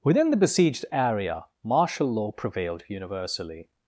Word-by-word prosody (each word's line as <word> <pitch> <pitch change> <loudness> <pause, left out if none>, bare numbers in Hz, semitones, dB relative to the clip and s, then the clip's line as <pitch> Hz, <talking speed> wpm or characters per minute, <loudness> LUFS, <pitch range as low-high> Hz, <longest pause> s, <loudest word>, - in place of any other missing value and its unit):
Within 310 +2 +5
the - - +4
besieged 180 -4 +4
area 115 -7 -1 0.2
martial 150 +2 +2
law 105 -2 -2
prevailed 85 -5 -5
universally. 90 -4 -7
110 Hz, 125 wpm, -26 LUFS, -, 0.2 s, Within